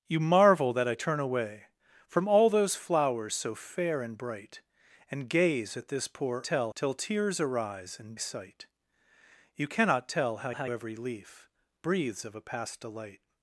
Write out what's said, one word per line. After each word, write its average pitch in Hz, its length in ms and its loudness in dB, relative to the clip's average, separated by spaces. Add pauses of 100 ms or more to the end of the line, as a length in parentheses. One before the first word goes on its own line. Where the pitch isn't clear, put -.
You 160 120 0
marvel 160 540 6
that 123 140 2
I 120 80 2
turn 151 240 -2
away 120 460 -4 (420)
From 180 200 2
all 214 220 8
those 202 260 2
flowers 131 600 0
so 110 200 -4
fair 165 460 -2
and 117 160 -8
bright, 110 440 -10 (480)
And 135 200 -6
gaze 156 480 2
at 120 120 -12
this 135 180 -4
poor 127 380 -4
tell, 120 300 -2
till 139 200 -2
tears 208 460 -4
Arise 107 600 -4
and 110 160 -14
sight - 500 -12 (880)
You 143 120 -2
cannot 156 420 2
tell 123 280 0
how 123 160 -6
how 131 140 -6
every 113 320 -6
leaf 113 520 -10 (340)
Breathes 156 420 -2
of 104 100 -12
a 107 60 -10
past - 400 -8
delight. 110 400 -12 (220)